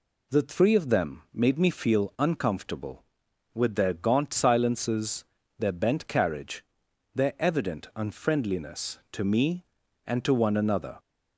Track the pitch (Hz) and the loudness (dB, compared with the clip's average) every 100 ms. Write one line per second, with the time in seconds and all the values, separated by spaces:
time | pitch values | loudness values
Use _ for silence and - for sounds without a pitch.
0 | _ _ _ 139 143 - 196 220 143 107 | _ _ _ 0 0 2 4 4 4 2
1 | 73 65 _ - 120 135 180 - 131 107 | 2 -8 _ 0 2 4 0 2 2 2
2 | 101 - 147 165 120 98 - 69 67 65 | 2 -2 -2 0 -2 -2 -6 -10 -10 -12
3 | _ _ _ _ _ 110 120 104 95 85 | _ _ _ _ _ -2 -2 2 0 0
4 | 113 131 147 - 131 120 120 120 - 110 | 0 0 0 2 4 4 2 -2 -2 -2
5 | 107 - - _ _ _ 107 87 107 160 | -4 -8 -12 _ _ _ -4 0 -2 -2
6 | - 139 90 73 69 - _ _ _ _ | -2 0 0 -2 -10 -14 _ _ _ _
7 | _ 127 135 - 170 160 95 78 - - | _ -2 -2 0 -2 0 -4 -6 -10 -6
8 | 107 - - 151 107 92 73 76 - - | -6 -4 -2 0 -2 -4 -6 -10 -10 -12
9 | _ - 98 107 143 180 _ _ _ _ | _ -4 0 2 0 -2 _ _ _ _
10 | - 123 127 127 110 104 107 98 69 - | -6 -4 0 2 2 2 0 -2 -4 -16
11 | _ _ _ | _ _ _